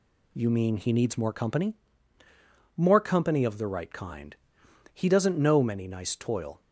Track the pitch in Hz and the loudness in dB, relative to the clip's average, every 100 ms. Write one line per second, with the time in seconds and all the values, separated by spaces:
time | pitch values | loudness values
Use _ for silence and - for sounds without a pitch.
0 | _ _ _ - 117 117 113 107 123 117 | _ _ _ -4 0 0 0 -2 0 0
1 | 120 - 110 - 117 151 202 - _ _ | 0 -2 -4 -4 -4 -2 -4 -8 _ _
2 | _ _ _ _ _ _ _ - 180 208 | _ _ _ _ _ _ _ 0 4 4
3 | 208 185 165 151 120 104 107 92 85 - | 4 0 2 2 0 -2 -4 -4 -8 -12
4 | 90 73 73 - _ _ _ _ - - | -12 -12 -16 -20 _ _ _ _ -20 -4
5 | 180 190 190 170 147 151 120 98 95 92 | 2 4 2 2 4 4 4 -2 -10 -10
6 | 90 - - 104 73 73 _ | -10 -8 -6 -6 -6 -14 _